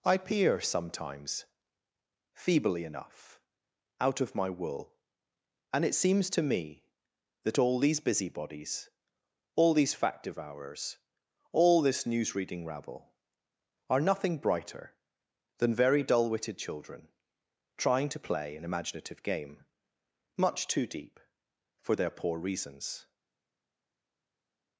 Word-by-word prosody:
I 185 - +5
peer 195 +1 +2
sometimes, 70 -4 -3 0.9
feebly 120 - +1
enough, 75 -2 -13 0.6
out 135 +1 +2
of 130 -4 -1
my 95 -1 -1
wool, 90 -6 -7 0.8
and - - +2
it - - +1
seems 190 0 +4
to 175 - +3
me 80 - -2 0.6
that - - 0
all 125 0 +4
these 145 +4 +4
busybodies, 75 - -3 0.7
all 165 -1 +6
these 145 -3 +5
fact - - -2
devourers, 70 -2 -8 0.5
all 170 0 +7
this 135 -3 +2
news 115 -1 0
reading 90 -3 -5
rabble, 75 -3 -11 0.8
are 130 +1 +5
nothing 190 -2 +2
brighter - - -3 0.6
than 120 -1 +3
very 130 +4 +5
dull 120 -4 +3
witted 110 -2 -3
children 75 - -9 0.7
trying 130 +3 +2
to - - -6
play 75 0 -4
an 80 - -13
imaginative 85 -1 -6
game, 75 0 -5 0.7
much - - +2
too - - +1
deep - - -11 0.6
for - - 0
their - - 0
poor 85 -1 -3
reasons. 90 -7 -5
115 Hz, 115 wpm, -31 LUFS, -, 0.9 s, all